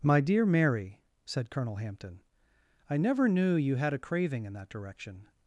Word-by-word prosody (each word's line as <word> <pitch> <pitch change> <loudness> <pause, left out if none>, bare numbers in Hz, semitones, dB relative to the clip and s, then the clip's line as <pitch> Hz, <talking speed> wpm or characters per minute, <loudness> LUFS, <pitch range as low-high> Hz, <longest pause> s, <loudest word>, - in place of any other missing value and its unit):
"My 145 0 +6
dear 205 +10 +3
Mary," 130 - +1 0.2
said 120 0 -5
Colonel 120 -6 -5
Hampton, 100 -3 -11 0.7
"I 145 - -2
never 260 - +3
knew 185 -3 +3
you 140 -3 +1
had 150 +1 -1
a - - -3
craving 170 -6 -3
in 100 -1 -11
that 95 0 -14
direction." 100 -1 -14
135 Hz, 175 wpm, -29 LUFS, 105-170 Hz, 0.7 s, My